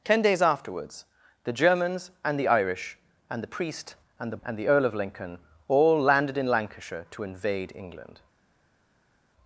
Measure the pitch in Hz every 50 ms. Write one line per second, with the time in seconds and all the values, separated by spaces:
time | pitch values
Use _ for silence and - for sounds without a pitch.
0 | _ - 214 226 214 208 190 175 180 165 147 - - 110 92 82 73 73 - -
1 | - _ _ _ _ _ _ _ _ 123 120 113 151 175 180 180 175 175 185 180
2 | 180 - _ _ - 151 147 143 139 - 117 110 98 92 92 - - - - _
3 | _ _ _ _ _ _ 123 117 107 - - - 180 160 147 - - - - _
4 | _ _ _ _ 120 113 110 104 - 117 117 104 107 - 143 143 135 120 107 104
5 | 98 98 - - 98 90 87 85 _ _ _ _ _ - 139 139 156 160 160 156
6 | 131 139 139 139 147 139 131 139 131 127 123 113 107 104 - - - - 92 85
7 | 85 _ - - 107 95 95 92 92 104 101 95 92 - - - 98 90 82 -
8 | - - - - _ _ _ _ _ _ _ _ _ _ _ _ _ _ _ _
9 | _ _ _ _ _ _ _ _ _